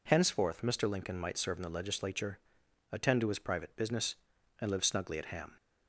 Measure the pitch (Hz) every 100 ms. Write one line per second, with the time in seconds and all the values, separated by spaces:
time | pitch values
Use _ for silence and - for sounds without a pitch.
0 | - 156 180 - 90 - 117 - 107 98
1 | - 92 87 - - 92 87 85 95 -
2 | 98 - 104 95 _ _ _ _ _ 107
3 | - 127 113 101 - 90 82 - 110 113
4 | - - _ _ _ - 110 95 - 98
5 | 90 80 - 87 78 - _ _